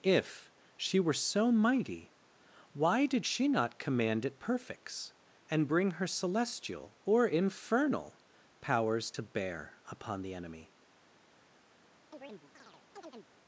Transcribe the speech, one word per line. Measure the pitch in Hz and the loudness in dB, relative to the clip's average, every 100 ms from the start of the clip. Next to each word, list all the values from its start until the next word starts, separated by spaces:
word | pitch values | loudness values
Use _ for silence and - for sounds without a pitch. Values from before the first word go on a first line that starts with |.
If | 190 165 - - - _ - | 6 4 2 -14 -20 _ -20
she | - - 190 | -8 0 2
were | 165 | 2
so | 139 - 202 233 | 0 0 2 4
mighty, | 226 220 262 175 85 82 _ _ _ - - - | 4 4 2 -2 -8 -12 _ _ _ -20 -20 -16
why | 143 160 220 | 0 2 4
did | 285 254 - | 2 2 0
she | - 277 | 0 2
not | 226 120 - | 2 0 -2
command | - 123 113 110 | 0 2 4 2
it | 135 - | -2 -6
perfects | - 247 - - - - - _ _ _ - | -4 -4 -4 -14 -12 -12 -12 _ _ _ -4
and | 156 147 | 0 2
bring | 165 196 | 2 2
her | 165 180 | -2 -4
celestial, | - 180 208 233 - - 82 67 _ | -2 -2 -2 -2 -6 -8 -10 -12 _
or | - 226 226 | 2 4 4
infernal, | 156 190 - - 233 294 107 73 - _ - _ _ | 2 0 -2 0 2 2 0 -4 -18 _ -20 _ _
powers | - 120 110 113 - | 0 2 2 0 -2
to | - | -8
bear | 107 110 95 82 76 - - | -6 -6 -6 -8 -12 -18 -16
upon | - - 98 | -12 -8 -8
the | 95 | -6
enemy? | 90 85 80 80 _ _ _ _ _ _ _ _ _ _ _ _ _ _ 294 277 202 143 - 226 175 _ 403 349 247 175 _ | -8 -10 -14 -18 _ _ _ _ _ _ _ _ _ _ _ _ _ _ -18 -16 -18 -20 -20 -20 -20 _ -20 -18 -20 -20 _